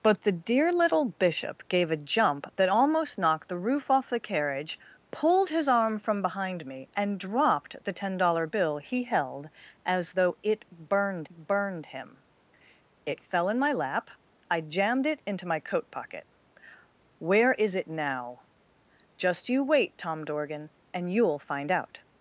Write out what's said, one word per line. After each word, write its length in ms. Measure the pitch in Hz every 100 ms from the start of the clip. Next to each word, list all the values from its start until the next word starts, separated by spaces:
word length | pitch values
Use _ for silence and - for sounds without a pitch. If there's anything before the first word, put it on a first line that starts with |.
But 180 | 220 208
the 100 | 214
dear 400 | 175 165 247 330
little 340 | 349 339 320
Bishop 600 | 262 - 180 151 - - -
gave 240 | 180 170
a 120 | 156
jump 480 | 143 214 202 143 -
that 140 | - 185
almost 500 | 208 277 320 320 -
knocked 300 | 165 156 -
the 100 | 175
roof 320 | 196 285 -
off 180 | 269 254
the 100 | 240
carriage, 600 | - 175 147 139 151 - - - _
pulled 380 | - 311 370 381
his 200 | 320 285
arm 300 | 240 220 214
from 240 | - 202
behind 420 | 190 196 190 180
me 240 | 156 135 135
and 240 | - 202 196
dropped 560 | 185 226 285 151 - -
the 100 | -
ten 240 | - 196 185
dollar 300 | 180 165 160
bill 320 | 214 165 147
he 240 | - 247
held 480 | 240 208 135 135 151 - - _
as 300 | - 185 175
though 240 | 185 180 -
it 240 | 208 214 -
burned 560 | 165 156 196 202 185 151
burned 560 | 170 151 202 202 175
him. 400 | 151 135 117 - _ _ _ _ _ _ _ _ -
It 160 | 160
fell 260 | _ 180 180
in 120 | 240
my 100 | 285
lap. 380 | 226 135 175 - - _ _ _
I 100 | 170
jammed 460 | 156 160 202 254 277
it 160 | 302
into 220 | - 190 175
my 140 | 160
coat 320 | - 180 -
pocket. 340 | 135 110 82 _ _ _ _ - - _ _ _ _
Where 340 | 160 208 240
is 240 | 254 214 185
it 100 | -
now? 560 | 160 147 131 123 123 _ _ _ _ _ _ _ -
Just 320 | 185 170 -
you 140 | 262
wait, 340 | 277 294 202 -
Tom 260 | 175 156
Dorgan, 460 | 151 151 147 151 156 _ _
and 220 | 180 180
you'll 240 | 202 214 147
find 340 | - 143 147
out. 280 | 180 - - _ _